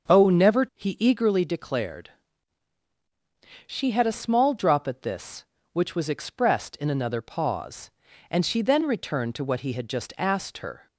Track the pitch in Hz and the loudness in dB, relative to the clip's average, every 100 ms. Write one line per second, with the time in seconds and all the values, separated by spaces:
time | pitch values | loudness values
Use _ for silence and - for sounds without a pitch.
0 | - 190 196 180 196 220 262 _ 196 - | 6 6 8 6 6 4 -2 _ -8 0
1 | 233 233 226 190 165 170 - 127 98 78 | 2 2 2 2 0 -4 -2 -4 -4 -8
2 | - _ _ _ _ _ _ _ _ _ | -18 _ _ _ _ _ _ _ _ _
3 | _ _ _ _ _ - - - 269 220 | _ _ _ _ _ -20 -14 -4 -2 0
4 | 226 220 - 233 277 254 180 147 - 123 | 0 -2 0 2 2 2 2 2 0 -6
5 | 113 90 - - _ _ _ 170 175 175 | -6 -8 -10 -20 _ _ _ -2 -2 -2
6 | 147 143 - - 240 117 - - 147 139 | -4 -6 -8 0 2 2 -2 -6 -2 -2
7 | 120 117 - - 147 90 53 - - _ | -2 -4 -6 -4 -2 -4 -8 -16 -20 _
8 | _ - _ 180 175 226 220 294 311 220 | _ -20 _ -2 0 -2 2 2 0 -4
9 | - 143 117 117 135 123 135 120 117 127 | -4 -4 -4 -4 -4 -4 -4 -6 -6 -6
10 | - - 190 196 - - 82 62 _ | -8 -6 -2 -2 -6 -12 -14 -14 _